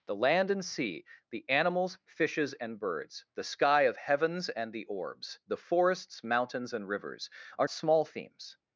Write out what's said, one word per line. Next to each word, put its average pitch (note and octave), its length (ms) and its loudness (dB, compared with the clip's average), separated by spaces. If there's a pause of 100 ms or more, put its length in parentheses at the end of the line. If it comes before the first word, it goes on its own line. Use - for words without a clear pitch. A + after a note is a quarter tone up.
The G#2 80 -2
land D#3 360 4
and G3 140 -2
sea, G#2+ 400 -4 (240)
the - 180 -10
animals F3 580 2
fishes D3+ 500 0
and A2+ 240 -8
birds, E2+ 460 -6 (100)
the G2 80 -6
sky D3 400 4
of A#2+ 140 4
heavens E3 520 0
and A2+ 240 -6
the A2 120 -8
orbs, F2 640 -8
the G#2 100 -2
forests F3+ 680 0
mountains A#2+ 500 0
and G#2 140 -6
rivers, F#2 420 -6 (280)
are C#3+ 120 2
small D#3 360 2
themes - 520 -14 (180)